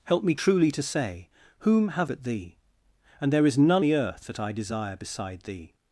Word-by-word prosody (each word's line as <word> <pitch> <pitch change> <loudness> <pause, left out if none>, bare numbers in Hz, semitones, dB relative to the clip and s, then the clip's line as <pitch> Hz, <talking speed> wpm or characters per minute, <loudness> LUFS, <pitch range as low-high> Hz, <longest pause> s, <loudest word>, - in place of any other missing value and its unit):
Help 175 0 +1
me 170 -4 +2
truly 175 -1 +3
to 145 0 -4
say, 115 - -4 0.3
whom 215 0 +4
have 180 -4 -2
but 130 -2 -8
thee? 95 -9 -7 0.6
and 145 0 0
there 150 0 +5
is 145 -1 +3
none 170 +6 +6
the 150 -3 +3
earth 140 -6 -3
that - - -11
I 105 0 -4
desire 110 -2 -6
beside 95 -1 -9
thee. 95 -6 -13
140 Hz, 205 wpm, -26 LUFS, 105-160 Hz, 0.6 s, none